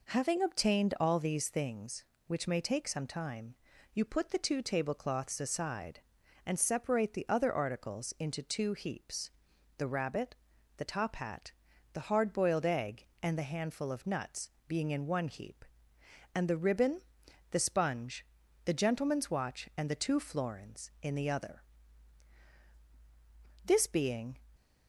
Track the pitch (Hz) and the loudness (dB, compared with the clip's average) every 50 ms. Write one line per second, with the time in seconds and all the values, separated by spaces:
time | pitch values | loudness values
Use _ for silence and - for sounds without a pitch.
0 | _ - - 247 262 - 339 349 381 359 - - - 214 202 202 202 202 - - | _ 0 0 2 4 4 2 4 2 2 2 2 4 4 4 6 4 2 2 2
1 | 160 160 170 170 151 156 156 151 - - - 160 143 127 113 104 101 113 - - | 4 4 4 4 2 0 0 0 -2 0 0 0 -2 -2 -4 -6 -8 -10 -10 -12
2 | - _ _ _ _ - 170 165 - 180 175 175 - - 254 302 - - - 147 | -14 _ _ _ _ -4 -4 -2 0 0 0 0 0 0 -2 -2 -2 -4 -4 -4
3 | 135 - - 170 165 147 120 113 113 117 127 _ _ _ - - - _ _ 214 | -6 -4 -4 -6 -6 -4 -6 -8 -10 -12 -16 _ _ _ -20 -20 -20 _ _ -2
4 | 220 - - 311 339 - - 370 - - 294 262 233 - 202 170 151 147 147 - | -2 2 0 -2 0 0 -2 -2 0 0 0 0 0 0 2 2 2 2 -2 -2
5 | - 143 131 131 131 - - - 143 - - - 170 156 127 104 87 85 - - | -2 -2 -2 0 -2 -4 -6 -6 -4 -4 -2 -2 -2 -4 -4 -6 -8 -10 -12 -16
6 | _ _ _ _ _ _ _ - - - 185 165 - - 233 240 - - 254 233 | _ _ _ _ _ _ _ -12 -4 -4 0 0 2 2 2 0 2 2 2 2
7 | 220 208 - 185 - - 202 233 240 254 - - 143 131 127 - - 113 101 107 | 2 2 0 -6 0 0 2 2 2 2 2 0 0 0 -2 -4 -6 -8 -8 -6
8 | 123 - - _ 160 156 - - 139 _ - - 214 208 202 - - 165 117 - | -8 -8 -6 _ -4 -4 -4 -6 -6 _ -2 0 0 0 -2 -2 -4 -8 -8 -8
9 | _ - - - - - _ _ _ _ _ _ _ _ _ - 147 127 131 135 | _ -8 -8 -8 -8 -8 _ _ _ _ _ _ _ _ _ -4 -4 -2 0 -2
10 | 131 135 151 202 247 247 - _ _ _ _ - _ _ _ - 147 - - 196 | -2 0 0 -2 -2 -4 -8 _ _ _ _ -20 _ _ _ -10 -8 -6 -2 -2
11 | 214 226 - - 131 110 98 - - - _ _ _ _ _ - _ _ - 165 | -2 -2 -2 -6 -6 -6 -8 -10 -14 -18 _ _ _ _ _ -20 _ _ -10 -10
12 | - - 214 214 220 208 - 196 190 175 165 160 147 170 175 147 113 104 117 - | -2 2 4 4 4 4 2 2 4 4 4 4 2 2 2 2 -2 -4 -8 -12
13 | - _ _ _ - 170 165 156 147 131 160 165 160 160 - - 151 135 131 131 | -18 _ _ _ -2 -2 0 0 -2 -4 -4 -4 -4 -6 -4 -4 -4 -4 -4 -4
14 | - 196 196 151 104 - - - - - _ _ _ - 160 165 156 151 147 143 | -2 -2 -2 -2 -2 -6 -8 -10 -10 -10 _ _ _ -4 -2 0 0 0 0 -2
15 | 143 147 180 180 170 143 - - - - - _ - - - - - _ _ - | -2 -2 -2 -2 -2 -4 -6 -10 -14 -14 -14 _ -20 -20 -20 -20 -20 _ _ -20
16 | - - - - - _ _ 185 180 170 170 160 170 196 196 185 254 262 311 370 | -20 -20 -20 -20 -20 _ _ 0 2 2 2 4 4 2 4 4 4 2 2 -4
17 | - - - _ - - - - _ _ - 175 - - - 196 175 147 127 117 | -10 -18 -20 _ -20 -20 -20 -20 _ _ 0 0 0 2 2 2 2 2 0 -2
18 | 117 123 - - - _ - _ _ _ _ - - - 165 - 196 214 247 247 | -6 -8 -10 -12 -14 _ -20 _ _ _ _ -4 -2 -2 2 2 4 2 2 2
19 | 277 285 294 294 269 - 165 139 127 123 - - - - - - 151 147 147 - | 2 2 2 0 0 -2 -2 -2 -2 -4 -6 -10 -16 -10 -6 -4 -2 -2 -2 -2
20 | - - 277 294 - - - 147 127 120 107 98 101 107 110 - - - - - | 0 2 2 0 0 -2 -4 -2 -2 -2 -4 -8 -12 -16 -14 -14 -16 -16 -16 -6
21 | - 147 143 143 143 143 143 135 - - - - - _ - - - - - - | -4 -2 -2 0 0 0 0 -2 -4 -8 -14 -16 -20 _ -20 -20 -20 -20 -20 -20
22 | - - - - - - - - - - - - - - - - - - - - | -20 -20 -20 -20 -20 -20 -20 -20 -20 -20 -20 -20 -20 -20 -20 -20 -20 -20 -20 -20
23 | - - - - - - - - - - - - - - 370 440 - - - 165 | -20 -20 -20 -20 -20 -20 -20 -20 -20 -20 -20 -16 2 4 6 6 6 4 2 2
24 | 139 127 120 113 113 123 127 - - - - _ _ _ _ _ _ | 2 2 0 -2 -6 -8 -10 -12 -18 -20 -20 _ _ _ _ _ _